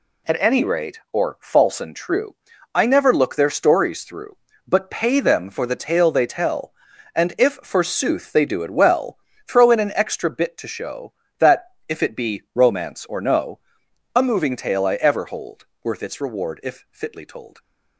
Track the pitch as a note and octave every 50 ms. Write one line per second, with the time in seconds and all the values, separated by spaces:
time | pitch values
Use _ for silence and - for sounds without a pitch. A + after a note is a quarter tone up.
0 | _ _ _ _ _ - D#3+ - F3+ A3 C4+ B3 - G2 F2 D#2+ D2+ D#2+ - -
1 | _ _ - G#2+ F#2+ D#2 C#2 _ - - - D3+ A#2+ G2 - - F#2+ D#2+ D#2 -
2 | - - - A2+ C2+ - - _ _ _ _ _ - _ _ F3 G#3 A#3+ C4 C#4+
3 | C4 C4+ G#3 D3 C3 - - - C#3+ D3 - - - D3+ D#3+ G3 F3 G2+ D#2+ -
4 | - - F2+ E2 C#2 - - _ _ _ _ _ _ - - F#3+ F#3 _ - -
5 | - A#3+ C4+ C#4+ A3 D#3+ A2 F2+ F2+ G2 - - B2+ A#2+ B2+ B2 - - E3 F3
6 | F3 E3 C#3 C3+ B2 A#2+ - - F3 D3+ - - - - _ _ _ _ - -
7 | - - _ E3 E3+ F3 - - A#3+ C#4+ C#4 - - - - F#3 E3+ - - -
8 | C4+ A#3 A#2 F2 - - _ D#3+ D3 - G#2+ F2 E2+ E2 G2+ C#3 G3 E3 F2+ C2
9 | G#1 - - _ _ _ _ _ _ - - B3 B3 A#3+ A#3 A3 G#3 G3+ - -
10 | G#3+ - - - - D#3+ B2+ - E3+ E3 _ - - A#2 - - F2+ C#2 A#1+ A1
11 | C#2+ A#2 _ _ _ _ _ _ D#3 D3+ - - - _ _ _ _ - D#3+ -
12 | D#3+ C3+ A2+ - A#2+ A2+ G#2 F#2 _ _ _ A#2+ B2+ A#2+ G#2 F2+ E2+ D2 C#2+ -
13 | - - G#2+ F#2+ G2 B2+ C3 F#2 C2+ C#2 G2 _ _ _ _ _ _ _ _ _
14 | _ _ _ B3 C4 B3+ A#3 F#3 D#3 C3+ B2+ - - A#2+ G2 G2 G2 F#2+ F#2+ -
15 | C#3+ D3+ B2+ G#2+ F2 - G2 D#2+ C2+ A#1 - _ - _ _ _ _ A#2 G#2+ -
16 | G#2+ F#2+ - - C#3+ B2+ A2+ G2+ F2+ E2 D#2+ - - C3 - - _ _ _ _
17 | - - - E2 D#2 - - D2 B1+ G#1+ _ - _ _ _ _ _ _ _